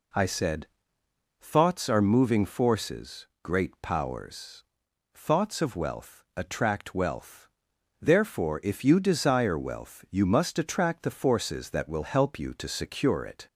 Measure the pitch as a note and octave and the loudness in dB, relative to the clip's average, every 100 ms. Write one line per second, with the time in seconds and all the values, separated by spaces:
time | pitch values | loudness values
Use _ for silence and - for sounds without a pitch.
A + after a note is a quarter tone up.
0 | _ - F#2+ - F2+ D#2 - _ _ _ | _ -2 -2 0 -2 -2 -8 _ _ _
1 | _ _ _ _ - D3+ F3 F3+ - G#2+ | _ _ _ _ 2 4 4 2 0 2
2 | G2+ A#2+ B2+ A2 G2 - B2 A2 - A#1 | 4 4 4 2 0 0 2 2 -2 -10
3 | A#1 - - _ - F2+ F#2 _ - D#2+ | -12 -18 -20 _ -2 -2 -2 _ -4 -2
4 | C2+ A#1+ G1+ - - - _ _ _ _ | -2 -6 -12 -16 -18 -20 _ _ _ _
5 | _ - - D#3+ G#3 - D3+ F#2 D2+ A1+ | _ -12 0 0 0 -2 -4 -2 -4 -6
6 | - - _ - F2+ - A2+ G#2 - F#2 | -14 -20 _ -10 -8 0 0 0 -4 -2
7 | F2 A#1 - - _ _ _ _ _ _ | -2 -2 -12 -20 _ _ _ _ _ _
8 | A2 F3+ A3 - D#2+ D2+ G2+ - B2+ F3+ | 4 4 4 -2 -2 -2 -4 0 4 4
9 | F#3+ D#3+ D3+ B2+ A2+ D#2 C2 A1+ - - | 4 0 2 2 2 0 -4 -8 -12 -20
10 | - F#2 F#2+ B2 F3 - D#3+ - E3+ E3 | -4 2 4 4 2 -4 -2 0 0 0
11 | - - C#3+ A2+ - D#2+ - D#2 C#2 D#2 | -8 -2 2 2 0 -6 -4 -4 -4 -6
12 | D2+ C3+ C#3 - C2+ B1+ C#2+ - D2+ - | -2 0 0 -2 -10 -8 -8 -6 -8 0
13 | C#3 D#2+ G#1 - - | 0 0 -4 -14 -20